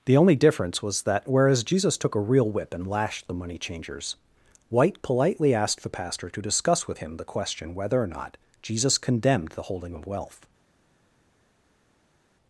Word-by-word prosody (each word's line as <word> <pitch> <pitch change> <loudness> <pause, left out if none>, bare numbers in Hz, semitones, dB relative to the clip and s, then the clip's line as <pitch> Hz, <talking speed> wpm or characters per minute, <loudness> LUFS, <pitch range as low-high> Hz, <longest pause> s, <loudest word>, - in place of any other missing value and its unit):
The 130 +1 +6
only 170 +2 +8
difference 140 - +3
was 100 -2 -1
that 100 - -1
whereas 135 -2 +5
Jesus 185 - +2
took 145 -5 -2
a - - +2
real 120 +2 +3
whip 105 - -5
and 90 +3 -7
lashed 105 +2 -3
the - - -8
money 90 -1 -8
changers, 80 -5 -8 0.5
White - - +3
politely 135 +3 +2
asked 105 -2 0
the - - -7
pastor 90 - -7
to 105 - -9
discuss 110 - +1
with - - -8
him 80 +1 -11
the - - -11
question 80 +2 -6
whether 100 +7 0
or 115 - -1
not 80 - -11 0.2
Jesus 130 +5 +2
condemned 125 -8 +1
the - - -11
holding 90 -1 -9
of 75 -3 -14
wealth. 100 -2 -10
105 Hz, 175 wpm, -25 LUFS, 90-135 Hz, 0.5 s, only